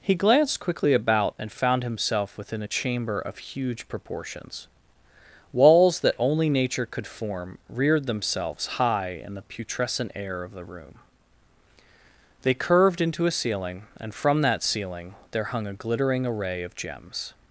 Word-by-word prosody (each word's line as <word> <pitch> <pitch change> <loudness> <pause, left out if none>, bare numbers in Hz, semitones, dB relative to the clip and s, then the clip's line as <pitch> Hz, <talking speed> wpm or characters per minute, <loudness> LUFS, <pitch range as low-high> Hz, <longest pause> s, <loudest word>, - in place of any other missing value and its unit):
He 195 - +2
glanced 235 - +4
quickly 170 -5 +1
about 110 -4 +2
and 110 - -8
found 125 +2 +1
himself 110 -3 -1
within 105 +1 -8
a - - -6
chamber 120 -2 -2
of - - -9
huge 130 -3 -6
proportions. - - -9 0.9
Walls 165 +7 +8
that - - +4
only 155 +6 +2
nature 130 -3 +1
could - - -8
form 95 -4 -8
reared 145 +3 +2
themselves 105 -5 -2
high 90 -2 -1
in 100 - -11
the 95 -1 -11
putrescent 115 0 -4
air 95 -3 -6
of 90 - -13
the 90 -2 -12
room; 85 -3 -17 1.4
they 130 - +4
curved 175 +6 +4
into 165 0 0
a 170 - +3
ceiling, 100 - -3
and 110 -1 -9
from 145 +6 +2
that 135 - +2
ceiling 90 -3 -3 0.2
there 110 -1 -2
hung 110 +1 -4
a 100 - -7
glittering 130 +5 -1
array 95 -6 -3
of 90 - -9
gems. - - -8
115 Hz, 155 wpm, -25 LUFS, 100-140 Hz, 1.4 s, Walls